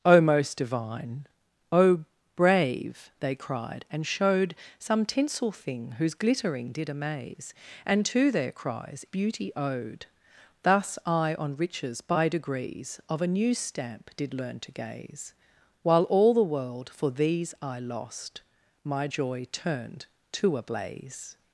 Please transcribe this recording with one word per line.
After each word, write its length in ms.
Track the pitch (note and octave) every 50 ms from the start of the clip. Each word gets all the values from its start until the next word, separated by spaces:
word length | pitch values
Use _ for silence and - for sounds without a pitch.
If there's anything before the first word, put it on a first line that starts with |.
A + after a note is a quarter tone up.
| _
O 160 | F3+ F3 F3
most 380 | E3 D#3 D3 D3 C#3 - -
divine! 680 | - C#3 A2+ B2+ A#2+ A2+ A2 A2+ B2 - A#2+ A#2 C#3+ C#3+ - _ _ _ _ _ _ _ _
O 340 | E3 F3 F#3+ F#3 F3+ E3 D#3 _ _ _ _ _ _
brave! 760 | - F3 F3+ G3 F#3+ D#3+ B2+ B2 - - A#2+ - - - - _ _
they 160 | - C3+ C3+
cried; 500 | - - - C#3 A#2 A2+ - - - - _
and 160 | - D3+ D#3
showed 480 | - - - G3 G3 F#3+ F#3 F#3+ F3+ - - - - - _
Some 260 | - - A3 A3 G#3+
tinsel 460 | - - C4+ C#4+ D4 - - B3+ A3
thing 400 | F#3 - - D3 B2+ A#2+ A#2 C3 A#2+ A2
whose 160 | D#3+ D#3+ -
glittering 560 | _ G#3+ A3+ C4 - - F#3 C#3+ B2 A#2+ -
did 180 | - D3+ D#3+ D#3+
amaze, 640 | C#3+ C#3+ D3 D3+ D3+ C#3 A#2+ - - - - - - - - - - - -
And 180 | - G3 G#3 G#3
to 240 | - - B3 C4+ C#4+
their 200 | A#3 E3+ C3 B2
cries 540 | - - - C#3+ A2+ A#2 - - - C3+ -
beauty 480 | _ - F#3+ G3 A3 - - G3+ F#3+ -
owed; 500 | - C#3+ C#3 C3+ B2 A#2+ A2+ - - - _ _ _ _ _ _ - - _ _ _
Thus 380 | - F3+ F#3+ G3+ F#3+ - - - _
I 300 | F3 E3 E3 D#3+ D#3 D#3
on 220 | - D3+ D3 C#3
riches, 440 | C#3 E3+ F3 - - - B2+ A#2+ -
by 280 | _ - E3+ D#3 D#3+ D#3+
degrees, 720 | E3 E3 C#3 - C3+ B2+ B2 - - - C3 - - - _ -
Of 140 | D#3+ D3+
a 60 | F3+ F3
new 280 | F3+ G3 A3 A#3+ B3
stamp 560 | - - - _ - C3 A#2+ A2 - - - -
did 180 | - C#3+ C3 C3+
learn 260 | C3 B2+ B2 A#2+ A#2+
to 120 | - -
gaze, 600 | C3+ - A#2 A2 A#2 A#2 - - - - - - _ _ _ _ _ _ _ _ _ _
While 220 | _ E3+ E3 E3 F3+
all 280 | - - F#3+ G#3 A#3
the 120 | A#3+ A#3 G#3+
world 440 | E3 D3+ C#3 B2+ B2+ B2 B2 B2+ -
for 220 | - - D#3+ C#3
these 420 | B2+ C3+ D3+ D#3 E3+ E3+ E3+ E3 - _
I 200 | D3 C#3 B2+ B2
lost, 640 | B2 A#2+ A#2+ A2 B2+ A2+ - - - - _ - _ _ _ _ _ _ _ _ _
my 240 | D3 C#3+ C#3 C#3+
joy 400 | C#3+ - - C#3 B2+ B2+ B2 B2+ _
turned 580 | - - - F3 D3+ B2 A2+ A2+ - - - _ _ _ _ _ -
to 240 | - - G3 D3+
a 40 | A#2+
blaze. 760 | - - A#2 G#2 G2 - - - - C3+ - - - - - _ _ _